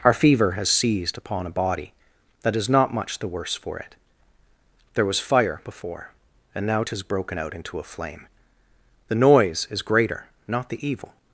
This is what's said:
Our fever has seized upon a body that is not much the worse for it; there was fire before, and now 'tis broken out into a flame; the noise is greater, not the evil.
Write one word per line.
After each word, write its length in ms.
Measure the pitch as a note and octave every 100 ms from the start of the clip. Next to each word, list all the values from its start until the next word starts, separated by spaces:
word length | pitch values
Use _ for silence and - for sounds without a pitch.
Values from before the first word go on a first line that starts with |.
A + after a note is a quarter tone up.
Our 100 | B2
fever 400 | A2+ D3+ B2+ G2+
has 160 | G2 G2
seized 480 | - A#2+ G2+ E2+ -
upon 280 | - G2
a 60 | F2
body 420 | F2+ F#2 E2+ D2+ _ _ _ _ _
that 140 | A2+
is 120 | A2 G#2
not 260 | C3+ C3
much 260 | A2+ - -
the 80 | G2+
worse 280 | F2 E2
for 220 | - E2 E2+
it; 180 | - - _ _ _ _ _ _ _ _ _
there 100 | -
was 140 | G2 G2
fire 420 | - C3 G2+ D2+
before, 500 | - - F2 E2 - _ _ _ _
and 100 | G2+
now 180 | G#2 A2
'tis 220 | A2 G2+
broken 360 | - F#2+ F#2 F2
out 180 | D#2+
into 240 | E2+ - E2
a 40 |
flame; 440 | - - D#2+ D#2 - _ _ _ _ _ _ _ _
the 60 |
noise 520 | A2+ C3+ C#3 G2 D#2+ -
is 120 | G2+
greater, 440 | - A2 A2+ - - _ -
not 240 | A#2 B2+
the 160 | - C#3+
evil. 280 | A#2 - _ _